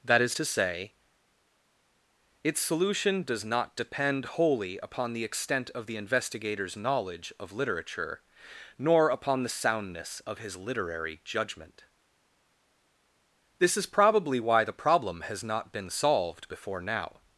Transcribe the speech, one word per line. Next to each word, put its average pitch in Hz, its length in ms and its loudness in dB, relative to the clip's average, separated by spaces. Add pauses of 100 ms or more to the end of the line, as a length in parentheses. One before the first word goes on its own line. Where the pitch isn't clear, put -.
That 120 180 6
is 120 140 2
to 156 120 -2
say, 92 500 -2 (1500)
its 160 180 0
solution 190 640 2
does 117 220 -2
not 113 320 -2
depend 139 500 -2
wholly 113 560 2
upon 120 300 -6
the 113 120 -4
extent 127 480 -2
of 117 140 -8
the 113 100 -6
investigator's 104 800 -2
knowledge 104 640 -2
of 92 140 -12
literature 90 680 -4 (560)
nor 156 320 6
upon 135 320 0
the 120 80 -2
soundness 104 720 -4
of 107 160 -8
his 101 180 -10
literary 85 680 -6
judgment. 101 600 -6 (1700)
This 175 180 4
is 202 100 -2
probably 202 540 4
why 113 240 6
the 104 80 -2
problem 107 500 2
has 101 220 -8
not 110 280 -4
been 98 180 -8
solved 104 580 0
before 92 340 -8
now. 98 400 -6 (160)